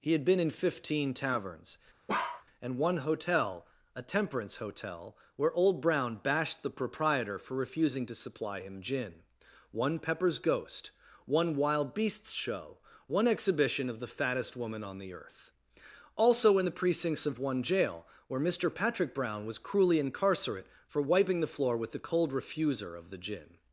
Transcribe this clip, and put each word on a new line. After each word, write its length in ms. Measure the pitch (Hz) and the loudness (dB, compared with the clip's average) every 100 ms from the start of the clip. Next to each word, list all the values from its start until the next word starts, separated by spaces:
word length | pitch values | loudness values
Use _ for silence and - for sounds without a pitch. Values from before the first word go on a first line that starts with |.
He 120 | 151 | 2
had 120 | 160 | 2
been 140 | 143 185 | 4 4
in 100 | 165 | 2
fifteen 640 | - 180 - - 151 139 | 0 -2 -2 -4 -2 0
taverns, 640 | 127 135 123 95 80 - - - _ - - - - - _ | -2 -2 -2 -4 -10 -14 -14 -16 _ -4 -2 -2 -8 -16 _
and 160 | 123 127 | -8 0
one 200 | 165 180 | 0 0
hotel 680 | 135 156 - 170 107 90 - _ _ | -2 -2 0 0 0 -4 -16 _ _
(a 60 | 127 | -12
temperance 560 | 127 196 202 131 101 - | -2 0 0 -2 -4 -6
hotel, 580 | 107 - 101 85 98 - _ - | -6 -6 -8 -8 -14 -16 _ 0
where 160 | 151 | 0
old 300 | 175 190 165 | 4 4 4
Brown 320 | 156 151 123 | 2 2 0
bashed 480 | 107 135 147 156 - | -2 0 0 0 -4
the 80 | 139 | -6
proprietor 680 | - 123 - 156 139 104 98 | -4 -6 0 2 2 0 -6
for 180 | - | -6
refusing 520 | 131 123 160 156 131 117 | -4 -4 0 0 0 -4
to 80 | |
supply 480 | 113 117 - 107 98 | -4 -6 -4 -6 -4
him 180 | 95 95 | -8 -10
gin); 360 | 95 135 104 82 _ _ - - _ | -4 -4 -4 -10 _ _ -20 -20 _
one 280 | 110 135 165 | 0 0 0
Pepper's 400 | 165 165 180 139 | -2 2 2 2
Ghost; 540 | 165 123 78 - - _ - - - | 2 2 -2 -12 -12 _ -20 -20 0
one 300 | 147 170 143 | 2 2 2
Wild 360 | 147 151 139 | 2 2 0
Beasts' 400 | 208 220 - - | 0 0 0 -4
Show; 460 | - - 98 76 - - - - | -4 -2 -4 -8 -18 -20 -20 -2
one 220 | 170 233 | 2 2
Exhibition 600 | 208 - 156 135 - 127 | 2 2 4 2 2 -2
of 80 | 113 | -4
the 80 | 120 | -10
Fattest 500 | - 135 127 117 123 | -4 -2 0 -2 -4
Woman 260 | 117 110 | -6 -4
on 140 | 101 95 | -6 -8
the 160 | 95 | -10
Earth; 380 | 87 - - - _ _ - - - - - | -12 -14 -20 -20 _ _ -20 -20 -20 -14 2
also 400 | 233 233 220 196 | 4 6 6 6
in 100 | |
the 140 | 180 180 | 4 0
precincts 480 | 180 160 170 151 151 | 0 2 0 0 -2
of 140 | 117 | -2
one 240 | 135 131 | -2 0
jail, 420 | 120 190 135 85 - - _ | 0 2 2 -2 -14 -20 _
where 120 | 131 | 0
Mister 300 | 160 175 170 | 0 2 0
Patrick 420 | - 214 226 151 | 0 -2 0 -2
Brown 340 | 139 120 107 107 | -2 -4 -4 -6
was 120 | 113 | -8
cruelly 400 | - 202 180 160 | -2 4 4 4
incarcerate 680 | 139 - 196 180 - 98 - - _ | 0 2 2 2 -2 -6 -10 -20 _
for 160 | 147 | -2
wiping 380 | 139 180 185 175 | 4 4 4 2
the 80 | 156 | -2
floor 280 | - 131 117 | 0 0 0
with 140 | 113 | -2
the 160 | - - | -6 -2
cold 260 | 165 160 | 0 2
refuser 640 | 135 - 156 156 113 95 | -2 -4 -2 0 0 -6
of 160 | 85 85 | -10 -12
the 80 | 92 | -10
gin. 400 | 92 95 76 82 _ | -8 -8 -12 -20 _